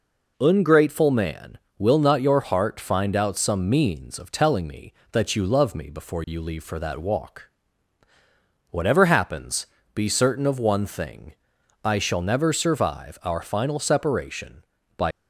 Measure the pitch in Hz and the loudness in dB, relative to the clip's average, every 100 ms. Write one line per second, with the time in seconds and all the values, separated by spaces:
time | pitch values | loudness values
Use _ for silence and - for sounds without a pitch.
0 | _ _ _ _ 139 196 156 156 151 - | _ _ _ _ 4 4 6 6 6 2
1 | 151 123 90 - 67 - _ _ 101 156 | 2 2 0 -4 -16 -20 _ _ 2 4
2 | 143 147 135 139 - 92 107 - - 95 | 4 4 4 2 2 0 0 -4 -2 0
3 | 101 101 104 90 - 101 92 143 131 73 | 0 0 -2 -2 -2 0 0 2 0 -2
4 | 64 - - - 156 113 80 - - _ | -12 -16 -14 0 0 0 -4 -10 -18 _
5 | _ 117 104 107 92 135 131 - 71 78 | _ -2 0 -2 2 2 2 -2 -10 -14
6 | - 87 80 82 82 82 - 80 80 69 | -8 -8 -6 -8 -6 -8 -8 -8 -6 -6
7 | 90 98 - - - _ _ _ _ _ | -4 -4 -6 -20 -20 _ _ _ _ _
8 | _ _ _ _ _ _ _ 87 90 156 | _ _ _ _ _ _ _ -2 2 4
9 | 180 139 90 73 64 - - _ _ - | 6 4 2 -8 -6 -8 -8 _ _ -4
10 | 104 - 127 123 143 131 113 101 101 - | -2 2 2 2 -2 2 0 0 -2 -6
11 | 78 57 55 - _ _ _ _ 107 104 | -10 -10 -20 -20 _ _ _ _ -2 0
12 | - 87 90 127 160 151 170 156 90 69 | 0 -2 0 0 0 0 0 0 -2 -2
13 | 67 - 90 85 - 104 135 147 - 143 | -16 -8 -4 -4 -4 -4 -2 -4 0 0
14 | 156 110 67 - - 60 _ _ _ - | 2 -2 -4 -12 -14 -18 _ _ _ -4
15 | 85 - | -4 -4